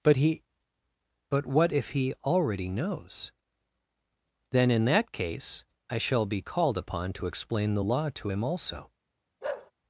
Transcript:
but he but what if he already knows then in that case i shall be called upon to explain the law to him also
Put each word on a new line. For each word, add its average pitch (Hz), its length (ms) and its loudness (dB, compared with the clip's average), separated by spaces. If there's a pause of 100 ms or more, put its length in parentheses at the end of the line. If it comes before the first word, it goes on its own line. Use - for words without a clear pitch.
but 151 140 8
he 160 260 2 (840)
but 139 160 0
what 156 260 2
if 139 200 -2
he 131 220 0 (100)
already 127 440 0
knows 110 640 -4 (1160)
then 127 220 4
in 113 140 4
that 170 260 2
case - 520 -6 (260)
i 113 100 -2
shall 113 260 2
be 101 160 -2
called 147 360 0
upon 90 360 -4
to - 140 -6
explain 104 480 -2
the 101 80 0
law 135 280 0
to 107 200 -8
him 98 160 -2
also 127 480 -6 (1000)